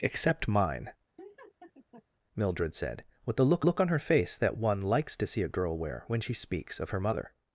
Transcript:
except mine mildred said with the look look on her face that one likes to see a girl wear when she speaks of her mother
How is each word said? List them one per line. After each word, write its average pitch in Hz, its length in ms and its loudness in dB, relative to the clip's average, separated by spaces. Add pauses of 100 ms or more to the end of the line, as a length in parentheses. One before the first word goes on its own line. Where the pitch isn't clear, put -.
except - 460 0
mine 92 440 0 (1400)
mildred 87 380 0
said 60 300 -6 (220)
with - 120 -2
the 135 80 6
look 156 200 4
look 175 200 2
on 180 100 2
her 156 100 0
face - 380 2
that - 200 2
one 104 240 2
likes 110 360 0
to - 100 0
see - 140 -2
a 82 60 0
girl 85 300 -2
wear 71 300 -6
when 113 140 -2
she 117 120 -4
speaks - 460 -6
of - 120 -4
her 98 80 -2
mother 101 340 -2 (200)